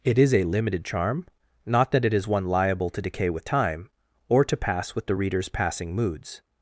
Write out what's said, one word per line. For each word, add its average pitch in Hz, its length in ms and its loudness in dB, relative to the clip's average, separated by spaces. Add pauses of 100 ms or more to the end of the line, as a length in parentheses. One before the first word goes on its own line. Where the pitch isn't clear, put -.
It 117 140 2
is 135 160 6
a 98 100 4
limited 95 400 0
charm: 110 440 -2 (380)
not 120 260 2
that 123 140 2
it 107 80 2
is 98 140 0
one 101 200 0
liable 92 420 0
to - 120 -6
decay 92 280 -4
with 82 160 -4
time, 92 460 -4 (400)
or 131 160 6
to - 100 -2
pass 90 400 -4
with - 120 -4
the 101 80 0
reader's 95 340 -2
passing 87 480 -4
moods. 98 460 -4 (200)